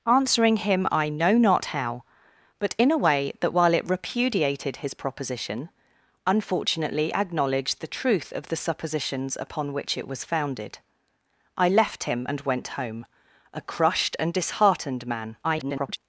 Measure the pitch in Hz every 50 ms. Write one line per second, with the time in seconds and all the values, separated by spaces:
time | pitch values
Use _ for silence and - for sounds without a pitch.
0 | _ 233 247 269 269 254 - 240 226 226 220 202 180 208 190 185 190 - - 156
1 | 151 151 151 151 165 180 220 240 233 208 180 - - - - 147 127 120 120 123
2 | - _ _ _ _ _ _ _ _ _ _ _ 202 202 - - 240 269 330 294
3 | 196 160 147 139 139 143 - _ - 165 - 175 175 170 170 - - 170 185 180
4 | - - - 233 240 262 - 185 151 139 143 - - 139 127 - - 135 - -
5 | - 139 - - 139 - 127 117 - - 110 117 151 - _ _ _ _ _ _
6 | _ _ _ _ _ 180 196 220 - - 190 165 - - - 165 156 - - 151
7 | 156 165 - 196 208 175 170 156 139 135 135 135 135 - - _ - - - -
8 | - 262 220 165 - - - - 147 - 165 - - - 160 - - 151 156 151
9 | - - 143 131 135 135 - - - _ - 156 147 143 139 139 - - - 135
10 | - - 135 - - - 170 160 147 143 131 107 107 104 - - _ _ _ _
11 | _ _ _ _ _ _ _ _ _ _ _ - 180 180 185 180 - - - -
12 | - - 123 120 123 - 147 139 - 139 127 123 101 - - - 127 113 110 113
13 | 120 _ _ _ _ _ _ _ _ _ - 151 - - - - 165 165 - -
14 | - - - - - 170 165 185 170 - - - 214 202 180 - - 139 131 123
15 | 117 123 120 113 110 110 110 _ - 160 156 156 - 139 143 135 139 - - -
16 | _